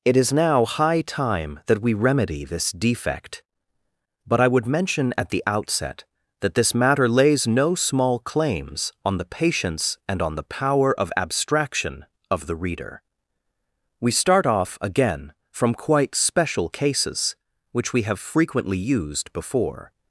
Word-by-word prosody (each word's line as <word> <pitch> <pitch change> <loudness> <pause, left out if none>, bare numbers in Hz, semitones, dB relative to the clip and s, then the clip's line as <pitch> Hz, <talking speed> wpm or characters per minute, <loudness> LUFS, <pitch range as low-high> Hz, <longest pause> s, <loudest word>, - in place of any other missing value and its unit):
It 125 +1 +4
is 130 0 +4
now 150 -6 +4
high 155 +7 +1
time 95 - -4
that 110 -1 +2
we 120 -1 +2
remedy 105 - 0
this 85 +6 -2
defect; 115 +5 -3 0.8
but 115 +1 +2
I 125 - +7
would 125 -2 +2
mention 150 -2 0
at - - -3
the - - -3
outset, 105 +1 -2 0.3
that 100 - -2
this 120 -3 +4
matter 130 +2 +4
lays 130 +2 +4
no 135 +10 +2
small 130 -7 +2
claims 120 - -3
on 95 -1 -1
the 90 -1 -9
patience 95 - -1
and 95 -2 -3
on 80 -2 -2
the 75 -1 -9
power 135 0 +1
of - - -2
abstraction 150 -2 -1 0.3
of - - -2
the 85 - -4
reader. 85 +1 -8 1.0
We 120 - +1
start 185 - +4
off 110 -5 0
again 75 -7 -1 0.2
from 120 -1 0
quite 145 +6 +1
special 170 -5 +2
cases, 140 -1 0 0.4
which 120 0 -3
we 125 - +3
have 105 -3 -3
frequently 125 - -1
used 90 - -2
before. - - -4
120 Hz, 150 wpm, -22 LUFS, 95-140 Hz, 1.0 s, I